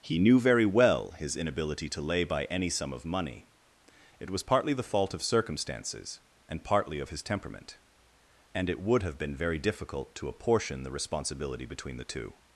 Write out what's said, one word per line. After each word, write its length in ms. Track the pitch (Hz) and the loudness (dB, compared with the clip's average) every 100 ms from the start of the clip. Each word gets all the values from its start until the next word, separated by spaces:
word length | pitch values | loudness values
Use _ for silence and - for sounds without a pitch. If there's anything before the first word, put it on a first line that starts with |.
He 160 | - 80 | -2 4
knew 220 | 104 127 | 8 8
very 260 | 123 120 | 8 6
well 460 | 107 104 123 69 50 | 6 8 6 6 0
his 260 | 82 76 - | -6 -6 -2
inability 500 | 82 73 78 73 76 | -2 -2 -2 -2 -6
to 120 | - | -4
lay 220 | 76 87 | 0 0
by 220 | 87 73 | 2 0
any 240 | 69 92 87 | -2 -2 0
sum 220 | - 69 | -2 -4
of 140 | 64 | -6
money. 420 | 82 92 78 57 - _ _ _ _ _ - _ | -4 -4 -4 -8 -18 _ _ _ _ _ -20 _
It 100 | - | -6
was 140 | 95 | -6
partly 300 | - 131 - | 2 2 2
the 100 | 131 | -2
fault 300 | - 104 98 | 0 0 0
of 80 | 85 | -2
circumstances 1000 | - 117 - - - 60 - 55 50 - _ _ - | 2 2 2 -6 -6 -8 -8 -10 -12 -16 _ _ -10
and 140 | - | -10
partly 360 | - 101 - 76 | 0 0 2 -6
of 120 | 67 | -6
his 100 | 76 | -10
temperament; 560 | - 101 - 50 - - _ _ _ _ _ _ _ | -4 -4 -4 -14 -16 -20 _ _ _ _ _ _ _
and 160 | - 92 | -2 -2
it 120 | 82 | 0
would 220 | 95 120 | 2 2
have 140 | 92 71 | 2 -4
been 180 | 73 | -6
very 240 | 71 85 80 | -2 0 2
difficult 560 | 101 104 - 69 - | 0 -2 -6 -6 -8
to 120 | - 67 | -8 -8
apportion 560 | - - 113 - 67 | -4 2 2 2 -8
the 80 | 65 | -6
responsibility 760 | 69 - 78 73 69 71 62 | -8 -4 -4 -4 -6 -6 -6
between 320 | 62 76 73 62 | -8 -10 -10 -10
the 60 | |
two. 300 | 60 65 55 - _ | -8 -8 -10 -14 _